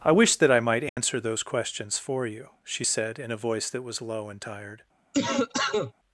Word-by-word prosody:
"I 155 - +6
wish 220 +7 +8
that 155 -3 +6
I 120 -2 +7
might 115 +3 +1
answer 125 -3 -1
those 110 -1 -2
questions 115 -3 -3
for 130 -3 -4
you," 110 0 -12
she - - -4
said, 110 +1 +1
in 115 - -10
a 115 - -3
voice 110 -1 -2
that 130 -1 -6
was 115 -3 -6
low 110 -2 -7
and 100 0 -15
tired. 105 0 -12
115 Hz, 195 wpm, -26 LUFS, 110-125 Hz, -, wish